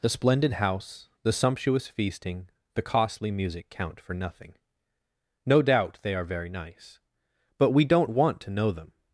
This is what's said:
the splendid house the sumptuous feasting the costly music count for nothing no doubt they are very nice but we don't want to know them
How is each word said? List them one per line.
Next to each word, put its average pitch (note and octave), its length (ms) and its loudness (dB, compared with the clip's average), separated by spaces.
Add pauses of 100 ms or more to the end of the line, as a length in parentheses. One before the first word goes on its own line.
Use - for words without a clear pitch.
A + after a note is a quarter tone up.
the A#2 80 0
splendid C3 440 0
house F#2+ 560 -4 (120)
the A2+ 100 0
sumptuous C3 560 0
feasting F#2 640 -6 (240)
the - 80 -2
costly A2 480 -2
music F#2+ 400 -4
count E2 300 -8
for - 160 -10
nothing F2+ 400 -10 (920)
no C#3+ 160 6
doubt B2+ 400 2
they G2+ 140 -2
are F2+ 100 -4
very F2 240 -6
nice E2+ 500 -14 (600)
but C3+ 100 6
we C#3+ 160 6
don't E3+ 240 4
want B2+ 340 0
to - 80 -14
know G#2 220 0
them D#2+ 220 -12 (200)